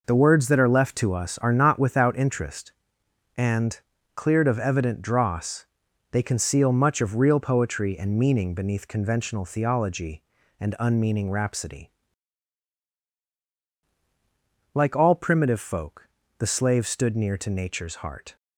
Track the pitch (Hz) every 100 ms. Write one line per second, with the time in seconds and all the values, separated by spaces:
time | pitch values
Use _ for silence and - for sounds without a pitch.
0 | - 123 147 160 123 139 123 127 135 -
1 | 107 90 87 - 120 120 147 131 131 135
2 | 123 120 135 - 73 - - _ _ _
3 | _ _ _ - 123 113 113 - _ _
4 | _ - 156 160 147 113 123 135 123 110
5 | 101 120 113 82 - - _ _ _ _
6 | _ 123 - 120 - 139 135 123 143 -
7 | 107 110 139 147 135 123 120 - 101 87
8 | 98 104 135 127 90 90 98 101 - 107
9 | 101 117 - 110 92 110 113 123 104 90
10 | 82 78 _ _ _ _ 104 101 117 117
11 | 110 107 98 101 104 - 78 71 - _
12 | _ _ _ _ _ _ _ _ _ _
13 | _ _ _ _ _ _ _ _ _ _
14 | _ _ _ _ _ _ _ 143 147 143
15 | 165 170 - 165 139 110 - 87 76 -
16 | _ _ _ _ 107 - 127 123 110 -
17 | 120 110 104 98 - 95 92 - 82 -
18 | 80 67 - _ _